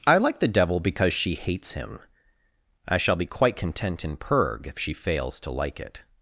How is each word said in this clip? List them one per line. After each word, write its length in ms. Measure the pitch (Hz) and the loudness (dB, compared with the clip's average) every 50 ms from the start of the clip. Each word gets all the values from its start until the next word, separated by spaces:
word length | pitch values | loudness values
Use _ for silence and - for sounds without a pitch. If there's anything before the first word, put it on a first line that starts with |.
| - | 6
I 100 | - 160 | 6 6
like 220 | 190 233 294 320 - | 6 4 2 2 2
the 80 | - | 0
devil 320 | 127 101 104 90 85 90 87 | 4 6 4 4 4 2 0
because 340 | 82 98 87 - 98 90 - | 0 0 2 2 2 2 2
she 220 | - - 92 82 | 2 0 -2 -2
hates 380 | - - - 90 - - - - | -2 -2 -4 -4 0 -2 -2 -2
him. 260 | - - 107 110 - - _ _ _ _ _ _ _ _ _ _ _ _ _ _ _ _ | -2 -8 -8 -12 -16 -16 _ _ _ _ _ _ _ _ _ _ _ _ _ _ _ _
I 100 | - 92 | -2 0
shall 180 | 92 - - 92 | 2 2 2 2
be 100 | 85 90 | 2 0
quite 320 | - - - 131 123 - | -4 2 2 2 2 2
content 500 | - - 85 80 - - 95 85 - - | 0 -4 -4 -4 -2 -4 -4 -4 -4 -4
in 120 | 78 76 | -6 -6
purg 520 | - - - 143 135 92 65 55 58 69 | -8 -4 0 2 2 2 0 -2 -6 -10
if 100 | 73 - | -12 -8
she 160 | - - 78 76 | -6 -6 -4 -6
fails 460 | - - 92 82 71 64 64 - - | -4 -2 -2 -2 0 -2 -4 -6 -6
to 100 | - - | -6 -6
like 280 | 64 67 76 71 - - | -4 -2 -4 -4 -4 -8
it." 240 | - - - - - _ _ _ | -14 -14 -14 -20 -20 _ _ _